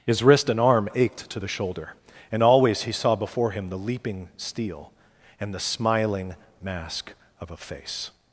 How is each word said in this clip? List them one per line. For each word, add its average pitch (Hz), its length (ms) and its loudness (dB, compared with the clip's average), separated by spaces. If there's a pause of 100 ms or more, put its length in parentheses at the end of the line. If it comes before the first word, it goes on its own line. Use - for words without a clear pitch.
His 113 180 0
wrist 135 260 6
and 113 100 0
arm 117 360 4
ached - 360 -2
to 107 120 -10
the 92 80 -8
shoulder, 90 480 -8 (360)
and 113 120 0
always 123 400 6
he 113 100 -6
saw 117 220 2
before 107 360 -2
him 98 180 -8
the 95 100 -8
leaping 101 580 -8
steel 92 540 -8 (500)
and 104 140 -8
the 87 40 -10
smiling 107 760 -2 (280)
mask 90 520 -10 (260)
of 87 120 -12
a 80 40 -14
face. - 540 -12 (240)